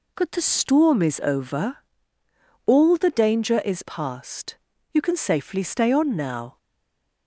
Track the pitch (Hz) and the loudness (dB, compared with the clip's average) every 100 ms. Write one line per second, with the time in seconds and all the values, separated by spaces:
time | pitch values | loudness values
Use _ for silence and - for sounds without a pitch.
0 | _ - 359 - - - - 277 320 247 | _ -6 -4 -2 -4 -4 2 4 4 4
1 | 160 - - 139 127 139 214 285 _ _ | 0 0 -2 -2 -4 -4 -4 -8 _ _
2 | _ _ _ _ _ _ - 269 320 349 | _ _ _ _ _ _ 2 6 6 4
3 | 359 - 214 226 220 233 - 185 - - | 2 2 2 0 0 -2 0 -6 -8 -6
4 | 143 127 - - - - _ _ _ 311 | -6 -6 -14 -16 -16 -18 _ _ _ -2
5 | - 349 - 156 - 190 185 - 233 277 | -2 -4 -2 -2 -2 -6 -6 -2 0 2
6 | 311 185 139 123 120 _ _ _ _ _ | 0 -2 -4 -6 -10 _ _ _ _ _
7 | _ _ | _ _